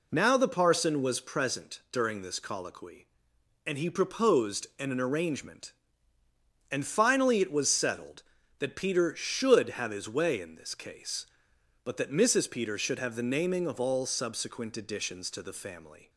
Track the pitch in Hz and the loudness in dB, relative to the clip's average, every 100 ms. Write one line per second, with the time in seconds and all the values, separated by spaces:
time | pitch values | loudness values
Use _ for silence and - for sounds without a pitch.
0 | _ 147 220 262 262 175 175 165 170 147 | _ 8 8 10 6 6 6 6 4 2
1 | 131 120 - 151 127 101 80 - _ 127 | 0 0 -4 -2 0 -2 -10 -20 _ 0
2 | 110 104 92 - - 101 90 - 90 78 | 0 -2 -8 -10 -8 -8 -8 -14 -18 -18
3 | _ _ _ _ _ _ - 139 170 175 | _ _ _ _ _ _ -8 -4 -4 0
4 | 180 - 226 151 107 101 - - 139 127 | -2 2 4 4 2 -6 -10 -8 -4 -2
5 | 127 147 175 127 90 80 - _ _ _ | -2 -2 -2 -4 -10 -18 -20 _ _ _
6 | _ _ _ _ _ _ _ 143 139 - | _ _ _ _ _ _ _ -6 -2 2
7 | 226 269 262 220 185 147 135 - 139 90 | 4 4 4 2 2 0 0 0 0 -4
8 | 73 - _ _ _ _ 135 - 190 180 | -12 -20 _ _ _ _ -8 -4 -2 2
9 | 170 - - - 269 214 110 - 113 101 | 0 -2 -6 -2 6 6 4 -4 -6 -6
10 | 107 120 170 117 85 80 - - - 78 | -4 -2 0 -2 -6 -14 -14 -12 -14 -14
11 | - - - _ _ _ _ _ - - | -10 -10 -12 _ _ _ _ _ -12 -8
12 | 127 143 240 196 - 127 110 104 - 123 | -4 2 4 2 -2 -6 -6 -4 -4 -4
13 | 123 113 120 139 180 180 170 120 123 131 | -6 -4 -2 -2 -2 -2 -4 -4 -2 -2
14 | - - 117 110 107 - 113 113 98 101 | -2 -6 -6 -6 -10 -8 -10 -10 -8 -8
15 | - 90 90 - 95 92 101 87 80 78 | -8 -8 -10 -10 -12 -12 -14 -14 -18 -20
16 | - | -20